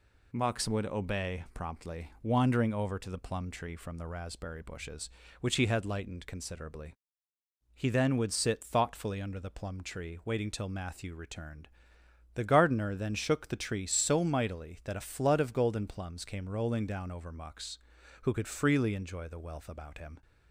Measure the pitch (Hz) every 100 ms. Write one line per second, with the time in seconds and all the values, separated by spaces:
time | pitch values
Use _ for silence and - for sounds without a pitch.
0 | _ _ _ 120 123 117 - 107 104 104
1 | 92 101 92 90 82 - 85 80 85 82
2 | 80 - 110 123 127 120 113 104 104 95
3 | 98 92 - 92 90 - 87 82 87 82
4 | 82 87 85 - 87 80 - 78 - 78
5 | - - - - 123 - 113 113 101 101
6 | 98 87 - 90 - 87 80 78 76 -
7 | _ _ _ _ _ _ _ - 131 123
8 | 131 131 110 - 120 110 - 120 117 -
9 | 107 98 98 95 95 - 98 92 87 95
10 | 85 85 113 113 104 - 98 95 90 -
11 | 92 82 82 - 78 76 85 - - -
12 | - - - - 110 139 165 117 104 98
13 | 107 107 - 151 - 107 - 104 95 -
14 | - 151 170 135 113 87 80 87 - 101
15 | - - 135 147 135 123 120 110 101 -
16 | 90 85 - 98 92 104 117 117 101 98
17 | 90 87 85 82 78 - - - - -
18 | - - - 113 - - 143 143 113 98
19 | 90 90 82 85 85 78 - 78 73 -
20 | 80 82 _ _ _